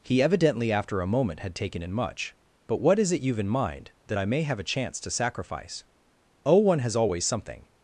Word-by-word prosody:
He 130 0 +3
evidently 150 - +3
after 105 -2 -1
a 90 - -4
moment 110 - 0
had 95 -4 -9
taken 95 -4 -6
in 90 +2 -8
much. 125 +4 -4 0.3
'But - - -2
what 195 - +6
is 205 -5 +3
it 170 -5 0
you've 130 -3 -1
in 105 - -2
mind 105 - -3 0.2
that 105 -1 -2
I 95 - -1
may 135 +10 0
have 140 -5 -3
a - - -7
chance - - -3
to - - -8
sacrifice?' - - -4 0.6
'Oh 180 - +8
one 190 -7 +6
has 120 -2 -2
always 95 -7 +1
something.' - - -4
115 Hz, 220 wpm, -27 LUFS, 100-140 Hz, 0.6 s, Oh